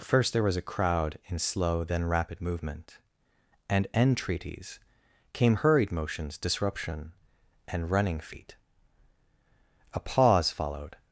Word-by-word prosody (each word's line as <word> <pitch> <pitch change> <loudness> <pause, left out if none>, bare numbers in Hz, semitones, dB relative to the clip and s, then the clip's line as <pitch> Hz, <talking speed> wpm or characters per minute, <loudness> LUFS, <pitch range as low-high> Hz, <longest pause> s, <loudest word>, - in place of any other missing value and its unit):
First 130 -2 +3
there 115 -1 +2
was 95 -3 +1
a 90 - -4
crowd 85 -5 -1
in 90 - -5
slow, 85 0 +1
then 85 +1 -2
rapid 85 0 -2
movement. 85 -2 -7 0.7
and 100 0 +2
entreaties. 125 +2 0 0.5
Came 120 -2 +4
hurried 135 -2 +4
motions, 75 -2 -5
disruption, 85 -4 -3 0.5
and 85 -2 -5
running 95 -4 +1
feet. 80 - -15 1.4
A - - -4
pause 115 - +5
followed. 75 0 -7
85 Hz, 120 wpm, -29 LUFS, 80-100 Hz, 1.4 s, pause